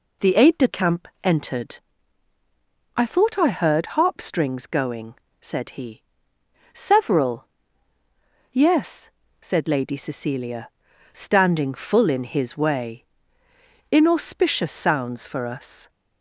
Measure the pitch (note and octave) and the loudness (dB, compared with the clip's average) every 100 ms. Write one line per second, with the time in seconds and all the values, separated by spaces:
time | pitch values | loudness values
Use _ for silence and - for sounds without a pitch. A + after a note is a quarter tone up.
0 | _ _ G3 F#3 C#4+ - C4 - F3+ F3 | _ _ 2 6 4 6 0 2 0 0
1 | - _ F#3 D#3+ - B2 A#2 - _ _ | -6 _ 0 0 0 -8 -8 -16 _ _
2 | _ _ _ _ _ _ _ _ _ - | _ _ _ _ _ _ _ _ _ -4
3 | A#3+ - A4 - D#4 E3+ E3 D3+ - - | 0 2 2 2 0 2 2 0 0 0
4 | F4+ - - - C#3 B2+ - D3+ C3 A#2 | 0 0 -6 -2 -2 -4 -4 -4 -4 -6
5 | A2+ A#2 _ _ - C#3 B2 - A#2+ A2 | -12 -18 _ _ -8 -6 -6 -10 -12 -12
6 | _ _ _ _ _ _ _ - - G#4 | _ _ _ _ _ _ _ -10 2 2
7 | - F3 C3 A#2 _ _ _ _ _ _ | 4 0 0 -4 _ _ _ _ _ _
8 | _ _ _ _ _ B3+ D#4 F4 F3 - | _ _ _ _ _ 2 4 4 0 -8
9 | - _ _ _ - F3 D3+ C#3+ C3 C#3+ | -10 _ _ _ -2 -2 0 -2 -2 -6
10 | - C#3 D3+ C3+ B2 A#2 A2+ _ _ _ | -6 -6 -4 -4 -6 -10 -12 _ _ _
11 | _ - - G3+ F#3 E3 C3+ C3 - G#3+ | _ -8 2 4 4 2 -2 -6 0 2
12 | G3+ C3 A#2+ D3 B2 - D3+ C#3 A#2+ A2+ | 2 0 -2 -4 -4 -2 -2 -2 -6 -14
13 | _ _ _ _ _ _ _ _ _ D4+ | _ _ _ _ _ _ _ _ _ 4
14 | D#4+ E4+ - - F4 - E3 - F3+ D3 | 4 4 0 0 0 0 -2 0 0 0
15 | B2 A#2+ - C#3 A#2+ B2+ - - - _ | -2 -6 -6 -4 -6 -8 -8 -10 -10 _
16 | _ _ | _ _